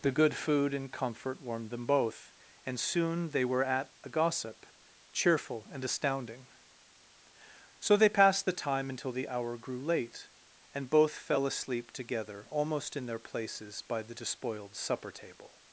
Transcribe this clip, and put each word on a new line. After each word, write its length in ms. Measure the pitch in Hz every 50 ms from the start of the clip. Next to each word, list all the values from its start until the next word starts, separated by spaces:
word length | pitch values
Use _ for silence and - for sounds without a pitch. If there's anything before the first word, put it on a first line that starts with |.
The 100 | - 143
good 220 | 135 147 156 151 147
food 400 | - - - 147 143 143 143 139
and 180 | 135 135 131
comfort 520 | - - 131 123 113 - - 131 131 - 139
warmed 260 | 123 113 113 113 107
them 160 | 120 120 120
both, 480 | 123 143 143 123 113 - - - - - - - - - - -
and 140 | 135 127 120
soon 500 | - - - 175 165 165 165 170 175 156
they 160 | 139 135 127
were 180 | 123 127 127 135
at 280 | 131 131 131 143 - - - -
a 60 | 127
gossip, 560 | 120 160 160 165 160 - - 113 110 - - - - - - - - - - -
cheerful 560 | - - - 175 165 143 - - 127 113 107 -
and 120 | 175 131 127
astounding. 640 | 127 - - - 139 135 135 127 110 117 131 127 - - - - - - - - - - - - - - - - - - - - - - - - - - -
So 160 | - - 208
they 140 | 196 214 208
passed 380 | 208 208 196 196 185 - -
the 80 | 190
time 360 | 180 - - 147 135 135 135 135
until 220 | 131 123 - 135
the 160 | 120 127 131
hour 300 | - 131 123 120 117 120
grew 260 | 117 117 135 127 123
late; 460 | 135 156 170 151 120 117 - - - - - - - - - - - -
and 160 | - 139 139 123
both 220 | 156 151 156 151
fell 340 | - - - - 156 139 139
asleep 460 | 139 - - - - 127 120 120 -
together, 560 | - - 123 117 127 113 107 104 104 101 104 -
almost 460 | 156 151 147 156 156 147 - - -
in 120 | 139 127
their 120 | 120 113 110
places, 640 | - - - 120 113 104 - - 110 104 104 -
by 200 | - - 117 113
the 120 | 107 110 117
despoiled 640 | - 120 - - - - 120 110 107 101 101 104
supper 340 | - - - 131 - - 101
table. 480 | - - - 98 - - 104 - - - - -